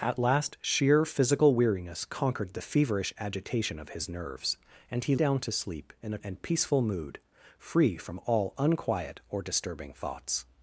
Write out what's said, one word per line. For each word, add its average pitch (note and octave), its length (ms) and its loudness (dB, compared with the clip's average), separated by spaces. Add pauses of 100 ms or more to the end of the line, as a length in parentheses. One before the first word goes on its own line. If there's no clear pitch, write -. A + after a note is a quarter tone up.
At B2 140 0
last B2+ 460 2
sheer D3 420 4
physical C#3 480 4
weariness G2 520 2
conquered G#2+ 480 -2
the - 80 -6
feverish A#2 580 2
agitation G2+ 580 -2
of D2+ 120 -10
his - 200 -8
nerves, E2+ 480 -6 (320)
and A#2+ 140 -2
he C#3+ 120 2
down C3+ 260 2
to A#2 120 -4
sleep - 500 -8
in G#2+ 100 -6
a G#2 100 -4
and F#2+ 220 -8
peaceful D3 380 0
mood, F2+ 360 -2 (400)
free A#2 400 2
from F2 280 -10
all G#2+ 320 0
unquiet A2+ 720 -2
or G2 120 -4
disturbing D#2+ 500 -6
thoughts. - 540 -6 (160)